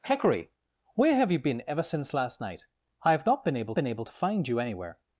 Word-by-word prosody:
"Hickory, 275 +2 +2 0.5
where 290 +4 +5
have 260 -7 +4
you 170 - +4
been 140 -6 -2
ever 150 +3 -1
since 155 -4 -2
last 130 -4 -1
night? - - -9 0.4
I 165 - +6
have 160 -1 +2
not 265 +4 +3
been 165 -5 0
able 110 -2 -5
been - - +1
able 115 -1 -4
to - - -16
find 185 -2 -1
you 120 -1 0
anywhere." 90 -8 -6
150 Hz, 230 wpm, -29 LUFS, 120-185 Hz, 0.5 s, I